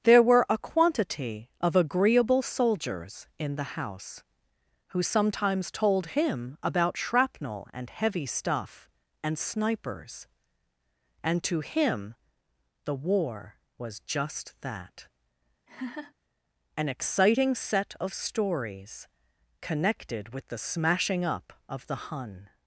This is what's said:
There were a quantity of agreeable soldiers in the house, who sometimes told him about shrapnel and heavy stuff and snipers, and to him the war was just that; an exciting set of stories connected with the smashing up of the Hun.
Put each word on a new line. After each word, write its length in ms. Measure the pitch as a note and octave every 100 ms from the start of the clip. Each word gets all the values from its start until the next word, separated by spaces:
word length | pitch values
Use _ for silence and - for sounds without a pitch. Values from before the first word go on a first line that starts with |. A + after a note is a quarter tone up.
There 200 | - A#3+
were 240 | A#3 B3 -
a 80 | A3
quantity 920 | - D#4+ E4+ D#4+ G3+ - B2 G#2+ A2 _
of 160 | F3
agreeable 680 | F3 D#3 F3+ G3+ A#3+ A#3 B3+
soldiers 840 | - - A#3+ G3+ C3+ F#2 E2+ - - _
in 180 | D3
the 220 | C#3+ C3+ -
house, 460 | B2 F#2+ - - _ _ _ _ _ _ _
who 140 | F3+
sometimes 680 | F3 G#3+ G#3+ - G3+ F#3+ F3+
told 480 | - G#3+ F#3+ F3+ C#4+
him 400 | D#4+ C3+ B2 C#3+
about 340 | E3 F3 E3+ -
shrapnel 720 | - B3 C4 - C#3 G#2 -
and 160 | - B2
heavy 380 | - A3 F#3+
stuff 640 | C#3 - - C#3+ F#2+ - - _ _ _
and 140 | D#3 D#3
snipers, 920 | - A3 G#3+ A3+ B2+ F#2+ D#2 - - _ _ _ _ _ _ _ _ _
and 200 | D#3+ E3+
to 160 | - E3+
him 560 | D3 D#4 C#4+ A#2+ G2+ A#2 _ _ _ _ _ _
the 100 | -
war 640 | C#3 D#3 G3 D3 G#2+ G#2+ - _ _
was 220 | A#2+ G#2+
just 600 | - D3 D3 - - _
that; 460 | C3+ G#2 F2+ - - _ _ _ _ _ _ - C4 D4+ D4 _ _ _ _ _ _
an 140 | - D3+
exciting 680 | B2+ - - G3 A#3 C4+
set 400 | B3 - G3 G3+ -
of 140 | F#3+
stories 960 | - - - G3+ D#3+ A2+ G2 G2 - - _ _ _ _ _
connected 720 | - D3+ F#3 - - A2+ G#2+
with 140 | B2 -
the 100 | A#2
smashing 680 | - E3+ D#3+ F3+ - F3+
up 300 | F3 G2 - - -
of 180 | C3+ -
the 220 | C3+ -
Hun. 400 | D3 A#2+ F#2 G2+ _